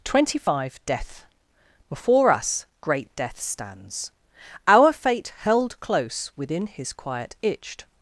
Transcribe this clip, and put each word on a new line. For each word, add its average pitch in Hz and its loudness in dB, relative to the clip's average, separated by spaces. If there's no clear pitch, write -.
Twenty 294 0
five 139 -4
DEATH - -6
Before 247 4
us - -2
great 139 -4
Death 127 -6
stands 95 -12
Our 269 8
fate - -4
held 233 0
close 143 -4
within 156 -6
his - -12
quiet 123 -10
itched. - -6